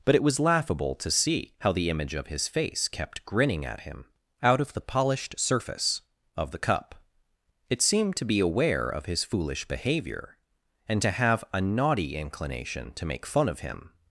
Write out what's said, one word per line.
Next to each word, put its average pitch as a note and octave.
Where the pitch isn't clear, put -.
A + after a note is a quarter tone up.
But C#3
it -
was C#3+
laughable D3
to -
see -
how G2+
the F2
image D#2
of C#2+
his D2
face -
kept -
grinning G2+
at A#1
him, -
out B2+
of C#3+
the -
polished C3
surface -
of D#2
the E2+
cup. -
It B2
seemed G#3
to -
be G#2
aware F2
of D2
his F2
foolish D#2
behavior, C#2+
and G#2+
to G#2
have A#2
a F#2+
naughty G2+
inclination C2+
to -
make C#2+
fun D3
of D#2
him. -